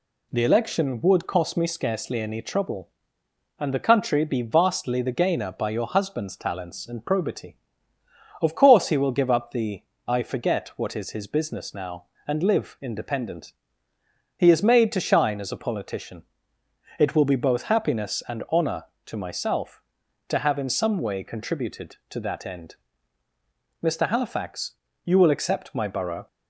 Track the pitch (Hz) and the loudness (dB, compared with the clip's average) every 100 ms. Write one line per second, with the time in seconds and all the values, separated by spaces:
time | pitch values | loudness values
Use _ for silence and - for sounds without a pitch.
0 | _ _ _ 120 120 208 - - 143 120 | _ _ _ 0 4 4 2 -2 -2 0
1 | 170 185 - 180 156 - 170 - 127 113 | 2 2 2 0 0 -2 -2 -2 -2 -2
2 | - 120 110 110 - 196 185 101 - _ | -4 -4 -2 -4 -4 -4 -2 -6 -8 _
3 | _ _ _ _ _ _ 143 131 - 226 | _ _ _ _ _ _ -4 -2 4 4
4 | - 147 151 127 117 156 185 - - 127 | 4 0 0 -2 2 4 4 0 -4 -2
5 | 123 123 185 156 98 - 107 113 113 190 | -2 0 0 0 -4 -2 -2 -2 0 -2
6 | 190 - 98 - 98 90 90 - - 120 | -2 -6 -8 -6 -6 -4 -8 -12 -10 -10
7 | - 190 143 - 90 _ _ _ _ _ | -2 -2 -2 -8 -16 _ _ _ _ _
8 | _ _ - - 160 - 277 220 - 143 | _ _ -20 -2 -2 6 8 8 6 0
9 | 139 123 127 123 - 123 107 98 _ _ | 2 0 2 0 0 -4 -4 -6 _ _
10 | - 123 113 123 180 131 - - 110 110 | -2 -2 -2 -2 0 -2 -4 -6 -4 -4
11 | 98 110 98 151 156 104 - 101 92 87 | -6 -8 -2 -2 -2 -8 -8 -8 -8 -8
12 | _ _ - 151 190 180 - - 131 104 | _ _ -6 0 2 2 -2 -12 -8 -8
13 | - 139 110 87 - _ _ _ _ _ | -4 -4 -4 -8 -14 _ _ _ _ _
14 | _ _ _ _ 175 165 214 240 226 190 | _ _ _ _ 6 6 6 4 4 0
15 | - 180 120 101 101 104 - 107 - 104 | 2 4 4 -2 -6 -6 -4 -6 -6 -8
16 | - 87 - _ _ _ _ _ _ - | -8 -16 -18 _ _ _ _ _ _ 0
17 | 147 156 139 135 135 123 - 220 220 113 | 2 4 4 2 2 0 2 0 2 -2
18 | 104 - - 117 - 165 147 87 - _ | -4 -8 -8 -8 0 0 0 -4 -8 _
19 | - 110 90 - 220 156 92 - _ _ | -10 -8 -6 -6 -4 -4 -4 -14 _ _
20 | _ _ _ - 147 143 135 - 220 202 | _ _ _ -2 0 -2 -4 -2 -2 0
21 | 113 98 95 113 - 147 113 - 87 - | -2 -4 -6 -10 -6 -4 -4 -8 -14 -16
22 | _ 123 104 87 107 90 85 - _ _ | _ -6 -6 -6 -8 -10 -14 -20 _ _
23 | _ _ _ _ _ _ _ _ 160 - | _ _ _ _ _ _ _ _ -4 -2
24 | 151 240 - 110 90 - - _ _ _ | -2 -2 -2 -6 -8 -10 -12 _ _ _
25 | - 190 175 143 - 190 - 123 107 98 | 0 6 6 4 0 -4 -2 -4 -4 -2
26 | 90 85 113 _ | -4 -6 -10 _